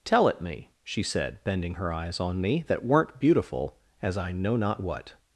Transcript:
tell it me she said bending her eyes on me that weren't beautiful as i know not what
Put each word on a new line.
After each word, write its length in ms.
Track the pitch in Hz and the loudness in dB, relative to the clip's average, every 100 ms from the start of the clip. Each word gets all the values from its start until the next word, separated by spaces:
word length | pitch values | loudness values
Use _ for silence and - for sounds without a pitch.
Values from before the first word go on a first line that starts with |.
tell 240 | - 233 151 | 4 4 4
it 140 | - | 2
me 300 | 87 78 - _ | -6 -8 -12 _
she 200 | - - | -8 -4
said 400 | 98 92 65 - | -2 -2 -2 -4
bending 320 | - 95 85 | -4 -2 -4
her 180 | 85 90 | -4 -4
eyes 260 | 82 82 - | -2 -6 -4
on 220 | 90 90 | -2 0
me 220 | 92 156 - | 0 -2 0
that 160 | 92 | -2
weren't 360 | 120 147 - - | 2 2 2 0
beautiful 580 | 139 165 - 62 71 _ _ _ | 4 4 2 -4 -6 _ _ _
as 160 | 98 95 | -4 -2
i 140 | 90 | -4
know 240 | 90 98 | -2 0
not 260 | 120 104 107 | 0 0 -2
what 320 | 92 76 - - _ | -4 -6 -10 -20 _